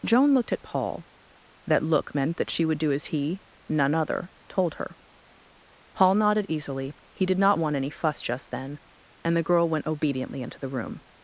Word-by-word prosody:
Joan 265 +5 +6
looked 255 -3 +2
at - - -1
Paul. - - -4 0.6
That - - +4
look 155 -2 +1
meant 145 +4 0
that - - -1
she 165 - +2
would 160 -1 +1
do 155 -1 +1
as 140 +2 -1
he, 155 +6 -2 0.3
none 145 -2 +3
other, 160 +3 -1 0.2
told 180 -5 0
her. - - -7 1.0
Paul 190 0 +5
nodded 210 0 +3
easily 140 -3 -4 0.2
he 190 - 0
did 185 0 +2
not 195 -1 +5
want 155 -3 0
any 135 +1 -1
fuss 155 -1 -2
just 125 +3 -4
then 140 +2 -6 0.4
and 165 0 +2
the 165 - +2
girl 170 0 +4
went 160 -2 -1
obediently 145 -4 -2
into 125 - -9
the 135 - -5
room. 130 -4 -5
155 Hz, 190 wpm, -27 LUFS, 140-180 Hz, 1.0 s, Joan